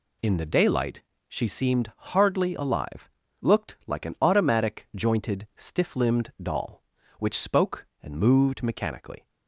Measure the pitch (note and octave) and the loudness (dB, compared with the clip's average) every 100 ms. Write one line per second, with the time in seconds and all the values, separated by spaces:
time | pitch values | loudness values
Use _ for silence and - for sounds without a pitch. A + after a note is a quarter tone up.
0 | _ _ A2 F2+ D#2 C3+ G#3 C#2+ C#2 - | _ _ 0 0 2 2 2 2 -2 -8
1 | _ _ _ - A#2 - C3 B2 A2+ _ | _ _ _ -4 -4 0 0 0 -2 _
2 | - F#3 G3+ F#3+ F#3 F3 C#3+ F2+ G1+ - | -4 2 2 2 -4 -2 -2 -2 -4 -10
3 | - _ _ _ C#3 G#3+ - - - D#2 | -20 _ _ _ 2 2 0 -20 -6 -6
4 | E2+ - D#3 G3 D#3+ A2+ A2 - _ F#2+ | -6 0 2 4 4 2 2 -4 _ -2
5 | A2+ A2+ G#2+ G2 G#2+ - - - F3+ C3 | 0 0 0 -6 -8 -12 -6 -4 -2 0
6 | A#2+ A#2+ A2+ - F2+ D2+ - - _ _ | 2 2 -2 -6 -4 -4 -4 -12 _ _
7 | _ _ G#2+ - - C#3+ F#3+ - - _ | _ _ -2 -2 0 0 0 -4 -16 _
8 | D2+ D2 A2 C3+ C3+ C3 A#2 - F2+ C2 | -10 0 4 4 2 0 -4 -4 -6 -6
9 | - - _ _ | -12 -16 _ _